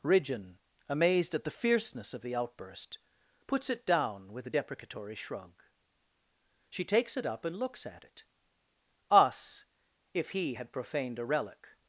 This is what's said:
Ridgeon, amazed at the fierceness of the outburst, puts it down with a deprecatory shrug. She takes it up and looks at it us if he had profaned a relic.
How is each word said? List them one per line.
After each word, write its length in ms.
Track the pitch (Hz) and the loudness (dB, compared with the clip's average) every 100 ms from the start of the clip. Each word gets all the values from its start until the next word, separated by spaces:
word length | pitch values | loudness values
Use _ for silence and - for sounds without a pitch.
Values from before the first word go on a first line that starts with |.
Ridgeon, 540 | 147 185 139 120 92 90 _ _ - | 4 4 4 -6 -8 -20 _ _ -6
amazed 460 | 143 170 185 170 | 2 4 4 2
at 80 | 156 | -2
the 80 | - | -4
fierceness 600 | - 233 233 - 123 - | -2 2 2 0 -4 -6
of 80 | 123 | -6
the 140 | 123 | -4
outburst, 640 | 120 120 - 95 92 - - _ _ _ _ | -2 -2 -6 -12 -10 -10 -12 _ _ _ _
puts 240 | - 269 269 | -4 -2 0
it 160 | 254 | -2
down 460 | - 170 123 98 95 | 2 2 2 -4 -12
with 160 | 113 117 | -10 -2
a 80 | |
deprecatory 640 | 147 - 131 110 120 104 107 | -2 -2 -12 -12 -12 -10 -10
shrug. 460 | - 110 90 87 _ _ _ _ _ _ _ _ _ _ _ | -8 -10 -10 _ _ _ _ _ _ _ _ _ _ _ _
She 140 | - | -8
takes 320 | 180 214 240 269 | 2 2 2 -4
it 100 | 147 | -4
up 180 | 110 | -4
and 120 | 165 180 | -6 -4
looks 280 | 254 - | -6 -4
at 200 | - 87 | -8 -10
it 220 | - - _ _ _ _ _ _ _ _ _ | -20 -20 _ _ _ _ _ _ _ _ _
us 560 | 202 135 - - - - _ _ _ _ | 8 8 4 -2 -4 -8 _ _ _ _
if 180 | 180 - | -4 -2
he 240 | 190 165 | -2 -2
had 200 | 113 120 | -4 -6
profaned 460 | 135 120 147 127 120 | -8 -4 -4 -4 -6
a 60 | |
relic. 500 | 120 147 104 - - _ | 0 0 -2 -10 -20 _